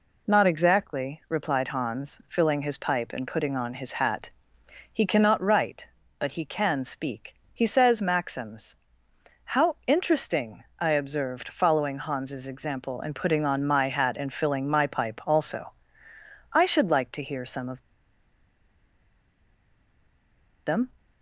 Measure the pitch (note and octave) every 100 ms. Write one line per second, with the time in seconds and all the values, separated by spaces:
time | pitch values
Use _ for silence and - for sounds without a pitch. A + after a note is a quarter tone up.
0 | _ _ - G#3 F#3+ D#3 E3+ G3 - C#3
1 | C3 D3+ _ D#3+ - C3+ C3 C3+ A#2+ A#2+
2 | C#3 - - - D#3+ D3 D3 C#3+ - C3
3 | A#2 B2+ B2+ E3 D3 C3+ A#2+ B2+ B2+ -
4 | B2+ G#2+ - _ _ _ _ - - -
5 | G#3 G#3 G#3 G#3+ F#3+ G#3 A#2 - - _
6 | _ _ C#3+ - D3+ - G#3 C#3+ B2+ -
7 | D3+ G#2+ - _ _ - A3+ - B3+ A#3
8 | F#3 F3+ - C#3+ A2 A2 - - _ _
9 | _ _ - _ - B3+ E4+ - - D#4+
10 | - D#4+ - D3+ A#2 G#2+ - _ E3 D3+
11 | C#3 D3 C3 B2+ - - F3 D#3 C#3+ C#3
12 | D3 C#3 C3+ C#3 C3 C3 D3+ C3 C3+ B2
13 | D#3 C#3+ F3+ D#3 D3 C#3 C#3+ C#3+ C3+ C3+
14 | B2+ A#2 C#3 - D3+ C#3 C#3 D3+ D3 -
15 | A#2 A2+ - D#3 D3+ - - _ _ _
16 | - - - - _ D4+ F#4 - G3 C#3+
17 | B2+ - C#3 C3+ B2 C3+ B2+ B2+ _ _
18 | _ _ _ _ _ _ _ _ _ _
19 | _ _ _ _ _ _ _ _ _ _
20 | _ _ _ _ _ _ - F3 B3+ _
21 | _ _